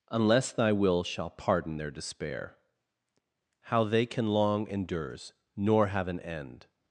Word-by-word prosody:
Unless 115 Hz, +3 st, +3 dB
thy 110 Hz, -3 st, +3 dB
will 95 Hz, -4 st, +3 dB
shall -, -, -5 dB
pardon 80 Hz, -1 st, -1 dB
their 75 Hz, -1 st, -7 dB
despair. -, -, -8 dB, 1.1 s
How 115 Hz, -1 st, +3 dB
they 115 Hz, +2 st, +2 dB
can 120 Hz, -1 st, -3 dB
long 105 Hz, 0 st, +2 dB
endures, 90 Hz, -9 st, -6 dB, 0.2 s
nor 105 Hz, +1 st, +4 dB
have 95 Hz, -2 st, -3 dB
an 90 Hz, -1 st, -5 dB
end. 75 Hz, -7 st, -11 dB
100 Hz, 140 wpm, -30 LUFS, 85-110 Hz, 1.1 s, nor